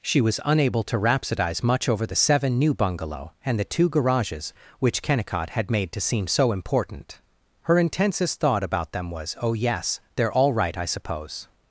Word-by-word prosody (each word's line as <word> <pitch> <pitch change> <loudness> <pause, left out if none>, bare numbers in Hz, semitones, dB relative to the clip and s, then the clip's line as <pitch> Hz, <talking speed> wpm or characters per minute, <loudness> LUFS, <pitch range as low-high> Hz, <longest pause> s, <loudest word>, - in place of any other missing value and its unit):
She 145 - +2
was 110 -4 +2
unable 145 -6 +2
to 115 - -1
rhapsodize 105 -6 0
much 125 +2 +1
over 110 -2 0
the - - -9
seven 140 -4 +4
new 150 +3 +3
bungalow 80 - -4
and 125 -5 0
the - - +1
two 170 +10 +2
garages 130 - 0 0.3
which 125 -3 +1
Kennicott 105 - -2
had 110 -4 -3
made 100 -6 0
to 105 - -6
seem 105 -3 0
so 125 +7 +3
important. 95 -4 -4 0.4
Her 170 +1 +4
intensest 180 +1 +1
thought 125 - +2
about 85 -3 -3
them 90 -1 -6
was, 80 0 -6
"Oh 115 -1 0
yes, 120 +2 -1 0.2
they're - - +1
all 135 +2 +4
right 110 -7 0
I 85 - -3
suppose." 75 -2 -6
115 Hz, 185 wpm, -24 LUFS, 90-135 Hz, 0.4 s, seven